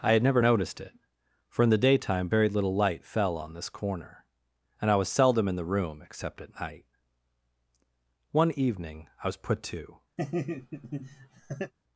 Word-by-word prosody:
I 110 - +5
had 110 +1 +5
never 130 -2 +5
noticed 115 -6 +3
it, - - -14 0.5
for 120 - +2
in 115 - +5
the 110 - +7
daytime 100 -8 +3
very 110 +3 +4
little 100 -2 0
light 100 -4 +1
fell 95 -6 -1
on 80 0 -10
this 85 - -7
corner, 95 -5 -7 0.5
and 105 - +2
I 105 - +6
was 95 -2 +1
seldom 125 -3 +4
in 95 - -1
the 90 -2 -4
room 85 -4 -2
except - - -10
at - - -16
night. - - -9 1.5
One 165 +2 +5
evening 85 - -3
I - - -1
was - - -5
put - - -3
to - - -10
100 Hz, 160 wpm, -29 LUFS, 90-115 Hz, 1.5 s, the